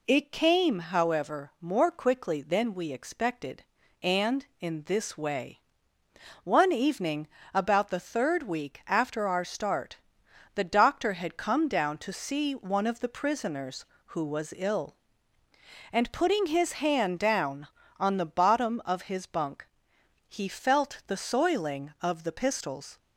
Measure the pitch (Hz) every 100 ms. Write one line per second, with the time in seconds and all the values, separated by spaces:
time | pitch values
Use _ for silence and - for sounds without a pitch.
0 | - 277 - - 320 349 370 185 165 180
1 | 170 160 143 151 143 _ 170 202 339 -
2 | 247 254 - 151 139 180 233 185 165 131
3 | - - 233 247 131 - _ _ _ _
4 | 180 190 214 269 - _ 170 160 151 202
5 | - - 156 139 123 - _ _ _ _
6 | _ - - - - 247 370 262 285 262
7 | 170 151 156 - - 190 190 202 208 180
8 | - 233 277 349 226 160 143 - - 202
9 | 247 233 208 180 175 - 208 160 - -
10 | _ _ _ - - - 180 208 240 294
11 | 233 175 170 - - 262 311 185 151 156
12 | - - - 285 294 277 190 202 220 226
13 | 240 - 285 302 196 143 135 - - _
14 | _ 175 151 151 160 170 190 208 139 _
15 | _ _ _ _ _ _ - - - 233
16 | 240 - 349 415 381 339 277 - 294 285
17 | 196 175 208 214 143 139 143 _ _ _
18 | 196 190 165 - 185 233 233 233 - 185
19 | - 190 - 170 143 - - _ _ _
20 | _ _ _ - 196 - 262 285 277 -
21 | - 190 - 240 349 277 156 139 143 -
22 | 175 170 165 - 262 262 151 135 - -
23 | _